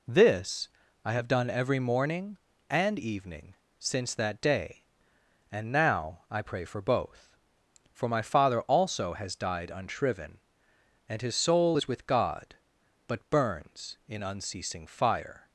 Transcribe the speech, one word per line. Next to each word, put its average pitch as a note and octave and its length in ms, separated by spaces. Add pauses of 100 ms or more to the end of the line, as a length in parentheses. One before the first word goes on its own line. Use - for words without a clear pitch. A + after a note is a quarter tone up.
This B2 600 (340)
I A2 100
have A#2+ 140
done B2 220
every B2+ 300
morning D3 580 (320)
and F#3 300
evening F#2 560 (240)
since - 360
that G#2+ 260
day, B2 420 (680)
and G#2+ 200
now A2 580
I G#2+ 120
pray F#2 240
for G2+ 160
both; - 540 (560)
for - 160
my A#2 140
father C3 400
also C3 520
has F#2+ 220
died F2+ 360
unshriven, F#2 680 (680)
and A2 120
his B2 140
soul E3+ 440
is D3 120
with - 200
God, G#2 500 (520)
but - 220
burns - 680 (100)
in G#2+ 140
unceasing F#2+ 640
fire. - 580 (100)